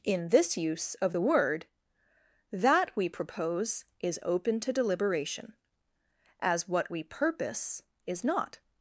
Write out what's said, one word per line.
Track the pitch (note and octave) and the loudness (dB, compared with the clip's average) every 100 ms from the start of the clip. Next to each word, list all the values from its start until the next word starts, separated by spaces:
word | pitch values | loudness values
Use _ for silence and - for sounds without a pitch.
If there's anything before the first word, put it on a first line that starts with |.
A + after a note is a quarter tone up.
In | - F#3 E3+ | 0 -2 4
this | B3 F4 - | 4 4 0
use | D#3+ D#3+ - | -2 -2 -6
of | - F#3+ | -2 0
the | F3 | 2
word, | G#3 E4 C#3 D#3 - _ _ _ _ _ _ _ _ | 4 4 2 -2 -8 _ _ _ _ _ _ _ _
that | F#3+ A#3+ D#4+ - | 0 4 4 2
we | - F3 | -2 -2
propose | - E3+ - E3 F3 A3+ - - _ | -4 -8 -4 -2 -2 -2 -6 -8 _
is | F3+ E3 | -4 -2
open | - F3 G3+ A3+ | 0 0 0 0
to | A#3+ | 0
deliberation, | B3+ A#3 F3+ G3+ E3 D3 - - - _ _ _ _ _ _ _ _ | 0 0 2 0 0 -4 -8 -12 -20 _ _ _ _ _ _ _ _
as | F#3 E3+ - | 0 0 0
what | F3 - | 0 0
we | E3+ | -6
purpose | D#3 - D#4+ E4 B2 A2+ - - _ _ | -8 0 0 0 -4 -4 -6 -8 _ _
is | - F3+ | -8 -4
not. | B3 F4 - - _ _ | 0 0 -4 -10 _ _